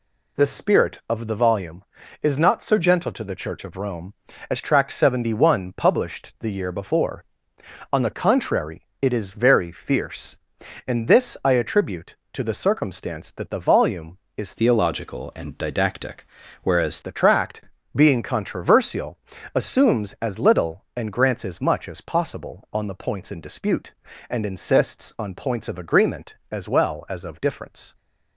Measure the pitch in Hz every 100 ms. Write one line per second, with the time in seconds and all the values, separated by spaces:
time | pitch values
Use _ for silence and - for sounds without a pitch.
0 | _ _ _ - 143 - - 196 87 -
1 | - 113 110 107 117 110 85 85 _ _
2 | - - 151 139 165 226 - 214 170 180
3 | 123 - 98 95 107 87 92 92 101 85
4 | 90 - - - - 131 - 147 135 -
5 | 147 123 113 107 160 117 92 - 175 156
6 | 87 - - _ 113 98 92 90 98 165
7 | - 87 _ _ _ _ - - - 139
8 | 117 - 180 262 - 98 78 80 _ _
9 | 131 120 101 101 123 123 87 85 - 131
10 | 78 - - - _ _ - - - 120
11 | 113 226 - - 139 127 113 208 156 87
12 | - _ _ - 110 104 190 214 101 -
13 | 92 80 - - 101 95 82 208 202 90
14 | 80 90 _ - 101 - 117 117 85 80
15 | 85 64 71 - 76 - 78 71 95 -
16 | - - _ - - - 98 87 80 -
17 | 92 - 190 170 90 - - _ _ 117
18 | 151 127 104 120 98 90 95 240 - 98
19 | 76 - _ - - 131 - 247 277 123
20 | 101 - 110 95 156 175 82 87 _ -
21 | 107 107 131 120 - - 147 127 - 80
22 | - 170 160 87 73 85 _ 107 107 92
23 | - 101 - 87 - - 202 170 - _
24 | - - - 120 104 92 - 131 139 -
25 | - - 101 90 135 120 113 95 87 170
26 | 202 80 - - _ 104 95 135 120 78
27 | - 90 90 78 143 - - - - _
28 | _ _ _